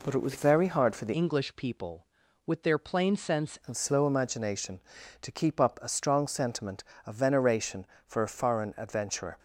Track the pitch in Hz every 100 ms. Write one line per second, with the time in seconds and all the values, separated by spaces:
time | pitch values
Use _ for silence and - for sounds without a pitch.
0 | - 131 135 - 147 156 185 170 123 -
1 | 110 156 170 143 - - 131 - 90 85
2 | _ _ _ _ - 160 165 151 - 185
3 | 185 202 - 156 151 - - 120 - 139
4 | 143 135 127 120 107 101 - 92 _ -
5 | - - - - 160 - 123 - 120 -
6 | 151 143 147 - 123 - 104 95 - -
7 | - 107 135 139 127 113 - 95 92 -
8 | _ 117 107 - 123 113 107 - 107 110
9 | 101 - 87 -